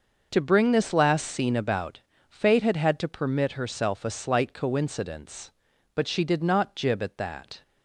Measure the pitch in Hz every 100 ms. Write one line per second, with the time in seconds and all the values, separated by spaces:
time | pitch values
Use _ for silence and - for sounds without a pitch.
0 | _ _ _ 185 143 196 233 226 - 165
1 | 147 156 - - 123 120 107 98 82 -
2 | _ _ _ _ 214 233 220 170 156 151
3 | 156 - 139 139 139 135 123 - 110 98
4 | 113 - - 123 123 - 135 135 147 -
5 | 90 78 73 - - _ _ _ _ -
6 | 151 - 160 170 170 180 185 - 135 104
7 | 101 - 92 73 - - _ _